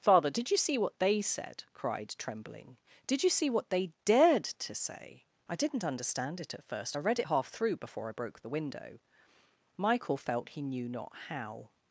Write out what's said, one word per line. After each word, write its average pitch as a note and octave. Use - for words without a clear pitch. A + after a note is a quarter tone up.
"Father, E3+
did A#3+
you G4+
see C#4
what -
they G#3
said?" -
cried, A2
trembling. A2+
"Did C#4
you F4+
see D4+
what A3+
they F#3
dared C4
to -
say? -
I E3+
didn't C4+
understand C3+
it -
at -
first. G#2+
I D3
read G#3+
it F#3
half C#3+
through A3
before A2
I -
broke A2+
the A#2
window." C#3
Michael G3+
felt A#2+
he D3+
knew B2+
not A#2+
how. A2+